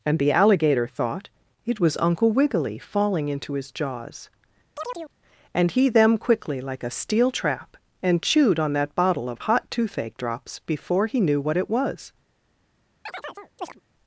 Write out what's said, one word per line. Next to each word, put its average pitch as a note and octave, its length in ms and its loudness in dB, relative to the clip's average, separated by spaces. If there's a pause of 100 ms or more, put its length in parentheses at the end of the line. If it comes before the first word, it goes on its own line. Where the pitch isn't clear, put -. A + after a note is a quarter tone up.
And D3+ 120 2
the C#3+ 140 2
alligator D3+ 560 4
thought C3 420 -6 (360)
it A3+ 140 -4
was E3+ 180 2
Uncle F3 340 2
Wiggily G#3 480 0
falling G3 500 -2
into C#3+ 240 -6
his C#3 180 -6
jaws, C3 580 -8 (1300)
and F3 160 2
he C4 180 2
them A3 280 4
quickly D3+ 440 -2
like C3 220 -8
a A#2+ 60 -4
steel A#3+ 420 0
trap - 440 -6 (260)
and F3 200 2
chewed A#3+ 380 4
on D3+ 140 0
that D3 220 -2
bottle E3+ 320 2
of A#2+ 120 -8
hot - 300 0
toothache C#3 480 -4
drops A#2+ 420 -6
before F3+ 480 -2
he B3 120 -2
knew D3 200 2
what D3+ 180 -2
it F#3 120 -2
was. B3 420 -4 (1900)